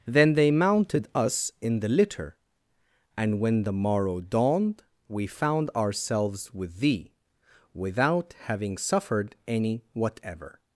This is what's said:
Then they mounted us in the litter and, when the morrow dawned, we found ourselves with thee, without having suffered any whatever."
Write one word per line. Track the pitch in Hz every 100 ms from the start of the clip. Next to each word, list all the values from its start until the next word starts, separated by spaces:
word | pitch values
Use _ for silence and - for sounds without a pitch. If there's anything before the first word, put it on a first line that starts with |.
Then | - 131 151
they | 151 147
mounted | 151 185 208 202 151 -
us | 139 110 - - _
in | 113 113
the | 104
litter | 139 202 - 73 _ _ _ _ _ _ _ _
and, | - 107 104
when | 113 113
the | 101
morrow | 98 104 104 95 90
dawned, | 90 113 127 175 214 214 _ _ -
we | 104 101
found | - 151 156 151
ourselves | - 104 101 - 110 104 98 -
with | 95 90 90
thee, | 139 107 - _ _ _ _ - _
without | 87 95 95 139 175 170 -
having | - 104 101 95
suffered | - 196 - 107 104 - -
any | 113 110 113 _
whatever." | 113 110 - - 82 73 - _